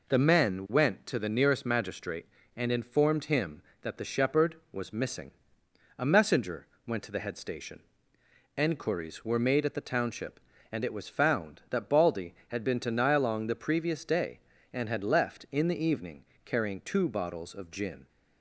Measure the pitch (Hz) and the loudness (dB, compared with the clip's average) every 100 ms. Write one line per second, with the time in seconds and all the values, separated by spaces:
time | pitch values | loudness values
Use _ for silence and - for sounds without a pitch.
0 | _ 131 147 170 113 92 98 127 143 95 | _ 4 6 6 4 -2 0 2 2 0
1 | - 117 107 110 139 131 123 120 98 - | -6 -4 -2 2 2 2 0 -2 -2 -8
2 | 92 85 - _ _ - 120 120 117 147 | -8 -8 -10 _ _ -6 -2 -2 0 2
3 | 151 156 - 147 87 76 _ _ 117 - | 4 2 0 0 0 -8 _ _ -10 -8
4 | 104 - 135 156 165 160 _ 95 92 107 | -6 0 2 4 2 0 _ -8 -6 -4
5 | 127 - 69 _ _ _ _ _ _ - | -4 -6 -12 _ _ _ _ _ _ -4
6 | 127 190 214 151 95 78 - _ - 113 | 4 4 6 2 0 -8 -12 _ -6 -6
7 | - 98 104 90 - 80 - 80 _ _ | -4 -6 -6 -8 -10 -10 -10 -16 _ _
8 | _ _ _ _ _ - 151 151 - 92 | _ _ _ _ _ -2 0 0 -2 -2
9 | 80 - 107 117 123 139 143 - - 123 | -4 -8 -2 2 4 2 0 -6 -4 -2
10 | 120 - 85 - _ _ _ 113 117 107 | -2 -4 -10 -12 _ _ _ -4 -4 -4
11 | - - 151 123 78 73 _ 120 104 147 | -8 2 2 2 -4 -16 _ -4 2 4
12 | 170 104 87 - _ 117 110 123 120 117 | 4 2 -8 -12 _ -4 -2 -2 0 2
13 | 131 147 123 110 110 117 - 160 165 156 | 2 4 2 0 -2 -4 0 -2 -2 -6
14 | - 165 87 62 _ _ _ 123 113 113 | -2 -2 -2 -8 _ _ _ -6 -4 -2
15 | 101 160 98 - - 139 165 170 165 139 | 2 2 2 -6 -6 0 0 0 0 0
16 | 87 71 _ _ - 123 107 95 - 196 | -4 -14 _ _ -4 -2 -2 -4 -2 0
17 | 170 101 87 85 85 98 85 92 101 76 | 0 0 -4 -6 -10 -12 -10 -6 -6 -6
18 | - _ _ _ | -18 _ _ _